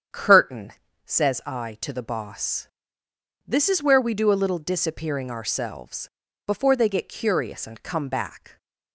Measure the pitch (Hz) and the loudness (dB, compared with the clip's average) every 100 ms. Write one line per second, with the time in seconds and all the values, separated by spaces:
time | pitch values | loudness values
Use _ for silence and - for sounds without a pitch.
0 | _ - - 196 - 123 104 - _ _ | _ -8 8 8 8 -8 -10 -16 _ _
1 | - - 143 127 - 127 117 110 - 123 | -6 2 2 0 -6 -6 -6 -6 -6 -6
2 | 117 113 104 95 - - - _ _ _ | -6 -6 -6 -8 -8 -8 -10 _ _ _
3 | _ _ _ _ - 269 370 381 285 269 | _ _ _ _ -2 0 0 0 4 4
4 | 233 214 214 196 190 180 156 180 165 - | 4 0 2 2 0 -2 -2 -2 -4 -4
5 | 160 139 127 117 110 - 117 76 64 - | -4 -4 -4 -6 -6 -4 -4 -8 -12 -12
6 | - _ _ _ - 202 269 262 220 185 | -12 _ _ _ -6 0 2 4 2 0
7 | - - 220 175 120 - - 113 - 165 | -6 -4 0 0 -2 -8 -12 -12 -6 -4
8 | 139 123 98 - - _ _ _ _ | -2 -4 -4 -10 -20 _ _ _ _